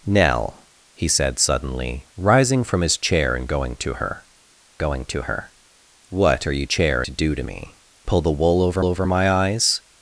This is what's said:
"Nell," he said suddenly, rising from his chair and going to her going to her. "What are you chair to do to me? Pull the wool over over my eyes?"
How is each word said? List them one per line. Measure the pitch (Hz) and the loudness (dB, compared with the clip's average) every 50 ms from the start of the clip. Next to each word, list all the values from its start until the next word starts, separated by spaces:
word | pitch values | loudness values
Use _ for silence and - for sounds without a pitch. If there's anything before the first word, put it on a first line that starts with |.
| - | -2
"Nell," | 104 101 104 87 71 62 60 53 - - - - _ _ _ _ _ _ | 2 4 4 4 4 2 0 -4 -6 -10 -14 -20 _ _ _ _ _ _
he | - 90 | -4 -2
said | 80 - - 71 67 62 - | 0 0 0 0 -2 0 0
suddenly, | - - 69 67 69 67 64 64 64 62 62 69 - _ _ | 0 0 0 -2 -2 -4 -6 -6 -6 -6 -8 -10 -12 _ _
rising | - 90 101 117 131 135 123 135 131 117 | -2 2 4 4 4 4 2 0 -2 0
from | - - 90 | 0 0 0
his | 87 80 - | 0 0 0
chair | - - - 92 82 71 62 62 | -2 -2 0 2 2 2 0 -2
and | 62 64 | -4 -4
going | - 76 71 67 62 62 | -4 -4 -4 -4 -4 -6
to | - - 71 60 | -8 -6 -8 -6
her | - - - - - - _ _ _ _ _ _ _ _ _ _ _ | -6 -6 -8 -8 -10 -14 _ _ _ _ _ _ _ _ _ _ _
going | 80 76 71 65 65 | -4 -4 -4 -4 -6
to | - - 69 62 | -8 -8 -8 -6
her. | - - - - - _ _ _ _ _ _ _ _ _ _ _ _ | -6 -8 -8 -10 -14 _ _ _ _ _ _ _ _ _ _ _ _
"What | 92 92 98 78 67 - - | 0 2 4 4 4 2 0
are | 76 | -4
you | 71 69 69 | -2 -2 -2
chair | - - - 87 76 65 62 | -2 0 0 2 2 2 0
to | 64 65 | -2 -4
do | 65 - 80 78 71 | -2 -2 0 0 0
to | 64 | -2
me? | 62 55 50 50 - - - _ _ _ _ _ _ | -6 -8 -10 -12 -16 -16 -20 _ _ _ _ _ _
Pull | - 92 87 | 0 0 2
the | 78 82 | 2 2
wool | 76 71 80 85 87 90 | 0 2 2 4 4 4
over | 92 90 87 95 90 | 2 2 2 0 0
over | 90 90 90 95 | 0 0 0 0
my | 92 92 92 95 95 | 0 2 2 2 2
eyes?" | 95 95 95 95 104 117 - - - - - _ _ _ | 2 2 2 0 0 0 0 0 -2 -2 -8 _ _ _